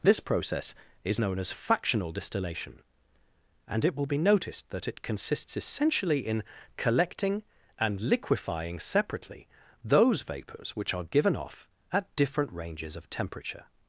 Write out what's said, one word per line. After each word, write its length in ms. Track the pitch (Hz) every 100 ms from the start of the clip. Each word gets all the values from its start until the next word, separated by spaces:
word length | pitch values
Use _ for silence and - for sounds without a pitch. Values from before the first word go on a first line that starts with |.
This 160 | 190 214
process 540 | - 95 - 71 - - - _
is 160 | - 104
known 220 | 104 95
as 120 | 92
fractional 600 | - - 226 - 110 85
distillation, 680 | 82 - 104 90 82 - - _ _ _ _ _ _ _ _ -
and 160 | 107
it 120 | 143 135
will 100 | 139
be 120 | 147
noticed 520 | 180 208 - - -
that 180 | 98 117
it 140 | -
consists 560 | - 104 - - - -
essentially 680 | - - 311 - 180 143 107
in 180 | 110 - - - -
collecting 680 | - - 175 - 196 202 - _ _ -
and 220 | 110 101
liquefying 800 | 117 254 - 123 - 82 82 87
separately 680 | - 196 214 - - - - _ - _
those 380 | 110 147 254 -
vapours 500 | - 71 - - - -
which 180 | 101
are 100 | 92
given 320 | 82 139 170 110
off 300 | 67 - - _ _
at 220 | 196 - -
different 360 | 139 - 143
ranges 440 | 85 85 80 78 80
of 140 | -
temperature. 560 | - 98 - - - - _